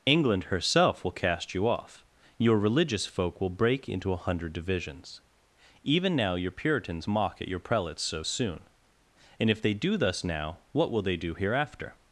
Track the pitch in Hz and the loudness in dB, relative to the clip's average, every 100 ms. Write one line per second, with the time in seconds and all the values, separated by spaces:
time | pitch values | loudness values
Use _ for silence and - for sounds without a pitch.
0 | - 156 135 98 - 90 - 170 170 - | 6 4 6 2 0 -2 2 4 4 2
1 | 90 - 92 82 - 90 110 101 - - | -6 -2 -2 -2 -4 -2 0 -2 -6 -20
2 | _ _ - _ 113 107 104 127 175 104 | _ _ -20 _ 4 6 4 2 2 -2
3 | - - 87 - 95 90 117 135 - 92 | -4 -2 -2 -2 -4 2 0 0 -2 -4
4 | 95 90 - 87 82 85 85 90 - 71 | -2 -2 -2 -4 -4 -6 -2 -4 -4 -12
5 | - - _ _ _ _ - _ - 160 | -18 -20 _ _ _ _ -20 _ 0 2
6 | 190 156 101 90 90 - 156 139 - 85 | 2 2 2 0 -2 -2 0 0 -2 -6
7 | 90 104 95 - - 90 - 113 85 76 | -2 0 0 -2 -8 -6 -2 -2 0 -6
8 | - 80 80 - 117 78 - _ _ _ | -6 -4 -6 -4 -4 -4 -14 _ _ _
9 | _ _ - - 113 104 107 104 180 208 | _ _ -20 -2 2 2 2 0 0 2
10 | 104 - 90 78 76 90 _ 139 165 113 | 0 0 -4 -4 -6 -8 _ -2 0 0
11 | 98 87 85 82 98 127 147 - - - | 0 -2 -4 -2 -2 0 -4 -8 -14 -16
12 | _ | _